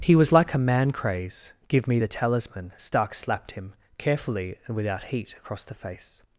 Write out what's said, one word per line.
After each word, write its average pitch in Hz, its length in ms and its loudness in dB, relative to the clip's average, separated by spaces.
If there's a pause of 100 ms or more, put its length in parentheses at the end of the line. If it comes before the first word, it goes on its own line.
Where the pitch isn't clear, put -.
He 170 140 6
was 156 160 6
like 165 240 6
a - 20 2
man 127 340 2
craze. 92 600 -6 (140)
"Give 131 200 2
me 120 120 4
the 113 100 2
talisman!" 113 720 -2
Stark - 360 -2
slapped - 380 -4
him, 98 240 -12 (220)
carefully 110 680 -2
and 117 100 -6
without 104 300 -4
heat, - 320 -6
across - 280 -12
the - 80 -14
face. - 500 -14 (140)